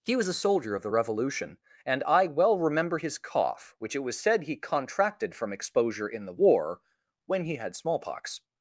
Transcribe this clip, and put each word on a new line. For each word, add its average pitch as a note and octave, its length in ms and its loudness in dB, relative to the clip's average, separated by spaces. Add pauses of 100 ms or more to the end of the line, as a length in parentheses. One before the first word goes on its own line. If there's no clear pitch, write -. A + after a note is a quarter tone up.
He A#3 120 0
was A3+ 120 2
a F3+ 60 0
soldier D#3+ 420 0
of G2 80 -2
the G#2 100 -4
Revolution, A2+ 680 -2 (260)
and C3 200 0
I F3 240 4
well F3 280 4
remember D#3+ 420 0
his D3+ 200 -6
cough, - 640 -2
which A2+ 160 -8
it C#3 100 -4
was A#2+ 140 -4
said G#3+ 240 2
he D3 140 -6
contracted F#3 760 -2
from G#2 180 -6
exposure G#2+ 540 0
in G#2 200 -10
the F#2 80 -12
war A2+ 460 4 (440)
when F#3 200 0
he D#3+ 100 -4
had A2 200 -8
smallpox. - 680 -6 (180)